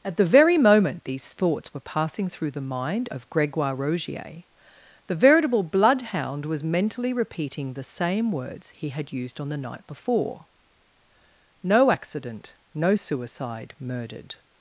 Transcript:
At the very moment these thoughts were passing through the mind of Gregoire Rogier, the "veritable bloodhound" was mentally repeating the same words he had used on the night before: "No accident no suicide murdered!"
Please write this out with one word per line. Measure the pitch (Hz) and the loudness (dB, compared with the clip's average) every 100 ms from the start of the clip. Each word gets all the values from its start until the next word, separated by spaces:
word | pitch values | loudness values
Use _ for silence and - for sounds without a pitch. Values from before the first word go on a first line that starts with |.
At | 196 170 | -4 0
the | |
very | 175 247 320 349 | 6 8 8 6
moment | 226 208 175 165 | 8 8 6 -2
these | - 135 - | -6 -8 -8
thoughts | - 180 147 - | -2 0 0 -6
were | 139 | -12
passing | - 156 156 - 185 | -4 -2 -2 -2 -6
through | - 151 | -4 -6
the | 139 | -4
mind | 135 127 131 208 247 | -6 -4 -4 -4 -4
of | 131 - | -8 -2
Gregoire | 160 151 147 139 | 0 2 0 -2
Rogier, | 131 143 170 - 143 - 156 - _ _ - - _ - | -2 -2 -2 -4 -10 -10 -16 -20 _ _ -20 -20 _ -8
the | |
"veritable | 165 254 320 302 233 | 4 6 6 4 0
bloodhound" | 165 190 214 262 240 175 127 143 | 0 4 4 4 -2 -4 -4 -4
was | 147 156 | -4 -4
mentally | 160 170 214 - 247 | -2 0 -2 -2 -4
repeating | 247 220 - 147 - 135 | -2 -4 -4 -6 -6 -8
the | 127 | -8
same | 131 - 175 196 226 | -12 -4 -2 0 -2
words | 156 127 - - | -2 -6 -12 -16
he | - 147 | -10 -8
had | 135 139 | -6 -6
used | 135 123 - | -6 -8 -8
on | 143 | -8
the | 147 | -6
night | 127 123 | -8 -12
before: | - 147 - 233 - - - _ _ _ _ _ _ _ _ _ _ _ | -16 -10 -2 0 -2 -8 -18 _ _ _ _ _ _ _ _ _ _ _
"No | 180 214 262 | 2 4 4
accident | 180 - 147 123 110 - _ _ | 2 -4 -10 -10 -12 -16 _ _
no | 151 170 | -2 0
suicide | 208 - 139 120 - 127 113 120 - | 0 -2 -6 -6 -8 -8 -8 -12 -12
murdered!" | 127 123 113 113 123 - _ _ | -8 -6 -8 -12 -14 -18 _ _